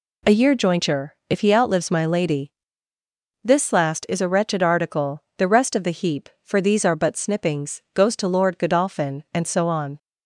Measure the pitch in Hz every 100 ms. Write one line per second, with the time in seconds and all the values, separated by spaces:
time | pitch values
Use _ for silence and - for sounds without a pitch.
0 | _ _ - 208 269 262 190 175 - 143
1 | 143 _ _ - 208 214 247 185 - 165
2 | 160 175 175 143 143 _ _ _ _ _
3 | _ _ _ _ 208 285 - 190 160 160
4 | - 185 180 190 214 196 175 170 170 160
5 | 143 147 _ - 185 226 269 214 180 160
6 | 180 143 - _ _ 202 190 208 185 160
7 | 160 - - 208 165 147 143 - _ -
8 | 208 - 196 185 190 175 170 175 190 -
9 | 143 139 _ 170 165 185 170 160 143 143
10 | _ _